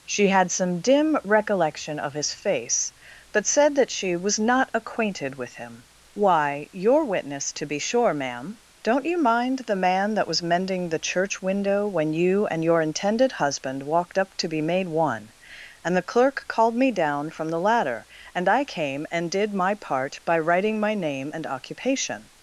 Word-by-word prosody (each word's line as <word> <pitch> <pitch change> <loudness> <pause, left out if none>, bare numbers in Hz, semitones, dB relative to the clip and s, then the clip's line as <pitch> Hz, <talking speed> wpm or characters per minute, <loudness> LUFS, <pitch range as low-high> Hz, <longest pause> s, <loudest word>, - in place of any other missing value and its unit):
She 200 -1 +3
had 190 -1 +4
some 180 -1 -1
dim 285 - +4
recollection 190 -7 +1
of 150 0 -6
his 150 -1 -1
face, - - 0 0.4
but 210 -1 +1
said 290 +4 +5
that 255 -5 +3
she 180 -3 -1
was 205 +4 0
not 250 +4 +3
acquainted 205 - -3
with 125 -2 -10
him. 120 +1 -15 0.3
'Why, 150 -8 +2
your 240 - +3
witness 140 - -4
to 155 - -7
be 150 0 -4
sure, 240 +10 +2
ma'am. 135 - -7 0.2
Don't 255 +6 +1
you 345 +1 0
mind 245 0 +2
the 225 -5 -3
man 190 +3 +1
that - - +1
was 165 0 +1
mending 180 +1 -1
the 160 - -1
church 185 +5 -1
window 200 +2 0
when 155 -6 -1
you 185 +5 +2
and 160 0 -3
your 165 0 +4
intended 205 +11 +1
husband 135 -2 -3
walked 170 +5 -1
up 190 0 0
to 190 - -1
be 160 -3 -4
made 175 +5 0
one; 145 -10 -2 0.5
and 170 +2 0
the 180 -1 0
clerk 260 +3 +2
called 230 0 +2
me 265 +2 +4
down 150 - -1
from 160 0 -7
the 165 0 -2
ladder, 220 +4 +1 0.3
and 180 +2 0
I 260 +8 +4
came 155 - -5
and 170 0 -2
did 205 +3 -1
my 190 +1 +1
part 135 -8 -4
by 170 -1 +3
writing 185 +7 +1
my 210 0 0
name 150 -6 -4
and 160 0 -8
occupation?' 260 - -4
185 Hz, 185 wpm, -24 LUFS, 155-215 Hz, 0.5 s, said